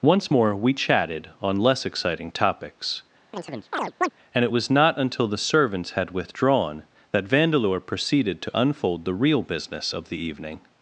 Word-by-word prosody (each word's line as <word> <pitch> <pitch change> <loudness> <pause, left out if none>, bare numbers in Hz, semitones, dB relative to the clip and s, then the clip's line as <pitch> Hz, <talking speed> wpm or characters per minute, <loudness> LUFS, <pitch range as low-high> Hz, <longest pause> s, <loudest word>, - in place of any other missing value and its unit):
Once 175 +3 +4
more 110 -7 +4
we 120 +6 +2
chatted 135 - 0
on 100 0 0
less 130 +5 +3
exciting - - -3
topics, - - -2 1.3
and 125 - +3
it 120 - +1
was 120 +1 -1
not 150 +4 +6
until 130 -3 0
the 105 -1 -3
servants 105 - +1
had 90 -2 -3
withdrawn 90 - 0 0.3
that 100 -2 0
Vandeleur 135 - +3
proceeded 135 +9 -1
to - - -2
unfold 125 - 0
the 95 - -2
real 140 +2 +3
business - - -5
of - - -8
the - - -6
evening. 80 -1 -8
120 Hz, 155 wpm, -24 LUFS, 95-135 Hz, 1.3 s, not